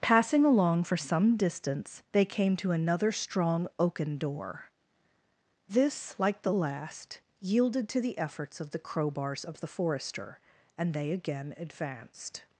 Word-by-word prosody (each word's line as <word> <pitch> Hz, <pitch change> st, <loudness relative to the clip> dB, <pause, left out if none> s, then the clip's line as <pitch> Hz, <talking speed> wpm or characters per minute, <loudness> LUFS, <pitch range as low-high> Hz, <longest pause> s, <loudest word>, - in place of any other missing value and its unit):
Passing 230 Hz, +6 st, +6 dB
along 175 Hz, -, +5 dB
for 180 Hz, 0 st, 0 dB
some 170 Hz, +10 st, +4 dB
distance 170 Hz, -8 st, -3 dB
they 200 Hz, -1 st, +6 dB
came 195 Hz, -1 st, +1 dB
to 185 Hz, 0 st, -1 dB
another 170 Hz, +6 st, +2 dB
strong 175 Hz, -4 st, 0 dB
oaken 160 Hz, -4 st, 0 dB
door. 145 Hz, 0 st, -6 dB, 1.0 s
This, 260 Hz, +8 st, +1 dB
like 200 Hz, +1 st, 0 dB
the 190 Hz, -1 st, +2 dB
last, 155 Hz, -4 st, -4 dB, 0.2 s
yielded 235 Hz, +4 st, +2 dB
to 255 Hz, -, +1 dB
the 245 Hz, -1 st, -3 dB
efforts 150 Hz, 0 st, -6 dB
of 155 Hz, -2 st, -8 dB
the 165 Hz, -, -5 dB
crowbars 145 Hz, -3 st, -3 dB
of 165 Hz, -2 st, -11 dB
the 165 Hz, -, -6 dB
forester, 160 Hz, -4 st, -4 dB, 0.4 s
and 170 Hz, -1 st, -1 dB
they 150 Hz, +1 st, -2 dB
again 145 Hz, -6 st, -5 dB
advanced. 150 Hz, -7 st, -9 dB
170 Hz, 145 wpm, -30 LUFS, 150-200 Hz, 1.0 s, Passing